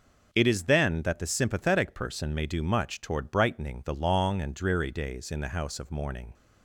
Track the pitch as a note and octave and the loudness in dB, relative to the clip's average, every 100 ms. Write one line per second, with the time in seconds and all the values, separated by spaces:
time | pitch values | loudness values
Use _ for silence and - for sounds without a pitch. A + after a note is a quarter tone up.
0 | _ _ _ - A#2 G#2 F2 D3+ C3 E2 | _ _ _ 2 4 2 4 4 4 2
1 | E2 E2 - - C3 F#2+ - F#3 G#2+ - | 0 -2 -4 0 0 0 2 2 0 -4
2 | - - D2+ D2+ D2+ E2 D#2+ A2+ D2 - | -8 -4 -2 -2 0 0 2 0 -2 -8
3 | - D#2 C2 G2+ A#2 - D2 B1+ D2 C#2+ | -4 -4 0 2 2 2 -8 -6 -6 0
4 | E2 F#2 F#2 G2 D2 D2 F#2+ F2+ C#2 E2 | 2 4 2 0 -2 -2 0 2 0 -2
5 | C#2 B1+ - D2+ C#2 F2 D2 - C#2 D2 | -6 -6 -6 -4 -4 -4 -4 -6 -6 -4
6 | D2 B1+ A#1 - _ _ | -4 -6 -12 -18 _ _